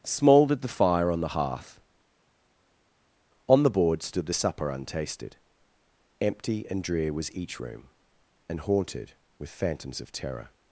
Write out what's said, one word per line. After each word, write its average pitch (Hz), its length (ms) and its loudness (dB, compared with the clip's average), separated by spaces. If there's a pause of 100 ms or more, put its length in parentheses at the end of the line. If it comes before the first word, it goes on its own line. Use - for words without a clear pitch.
Smouldered 143 600 6
the 123 120 -10
fire 87 360 4
on 85 100 -2
the 78 140 -6
hearth, 69 480 -4 (1700)
on 135 160 6
the 139 80 4
board 85 320 2
stood 82 240 -4
the 87 80 -4
supper 76 380 -2
untasted, 67 680 -8 (840)
Empty 107 520 -2
and 95 120 -2
drear 80 300 -2
was 78 240 -6
each 90 240 -8
room, 57 300 -12 (600)
and 82 120 -6
haunted 92 540 -2 (220)
with 71 120 -10
phantoms 73 500 -6
of 64 140 -14
terror. 60 400 -10 (180)